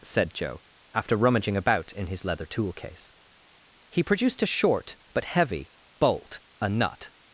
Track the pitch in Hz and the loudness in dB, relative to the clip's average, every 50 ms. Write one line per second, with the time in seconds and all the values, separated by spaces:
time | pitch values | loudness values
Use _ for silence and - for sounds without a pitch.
0 | - - - 113 92 82 - - 82 69 60 - - - - - - - - 110 | -8 0 0 0 0 0 -2 -6 -6 -6 -6 -10 -16 -20 -20 -20 -20 -6 -4 -4
1 | - - 117 104 117 127 123 113 - 110 101 98 92 - 113 90 78 - - 101 | 0 0 2 4 4 4 4 4 2 0 -2 0 2 2 2 2 0 -6 -8 -8
2 | 98 82 95 90 - 95 82 - 80 - - 117 110 95 87 - - - 82 - | -6 -6 -6 -6 -4 -4 -4 -4 -6 -6 -4 -2 -2 -2 -4 -8 -12 -14 -14 -16
3 | - - - - - - - - - - - - - - - - - - - 175 | -18 -18 -20 -20 -20 -20 -20 -20 -20 -20 -20 -20 -20 -20 -20 -20 -20 -4 -2 -2
4 | 165 - 202 196 240 262 - - 220 - - - - 185 123 92 - - - - | 2 2 2 2 2 0 2 2 0 0 2 2 4 4 2 2 -2 -8 -12 -14
5 | - - - - - - - 175 170 123 95 71 67 - - - - - - - | -20 -4 -4 -4 -4 0 2 2 2 2 0 -6 -6 -10 -18 -20 -20 -20 -2 2
6 | 151 127 95 - - - - - - - - _ 110 101 101 117 113 - - - | 2 2 2 0 -4 -10 -14 -14 -14 -20 -6 _ -2 0 2 2 0 0 -2 -8
7 | - - - - - - | -16 -16 -16 -20 -20 -20